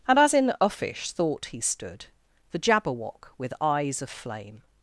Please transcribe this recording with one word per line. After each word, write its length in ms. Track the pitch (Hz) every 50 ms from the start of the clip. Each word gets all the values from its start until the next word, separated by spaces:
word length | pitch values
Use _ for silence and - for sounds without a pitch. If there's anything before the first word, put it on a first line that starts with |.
| _
And 100 | - 262 277
as 140 | 294 294 294
in 200 | 285 262 247 - -
uffish 500 | - 202 - - - - - - - -
thought 360 | - - 170 156 139 - -
he 140 | - - 117
stood, 460 | - - - - 107 90 - - - - _ _ _ _ _ _ _ _
The 80 | - 170
Jabberwock 680 | - 233 220 214 _ 151 127 120 110 - - _ - - _
with 160 | - 127 123 - -
eyes 400 | 151 156 147 147 147 139 131 -
of 80 | 143 -
flame. 540 | - - - 123 107 110 107 107 107 110 _ _ _ _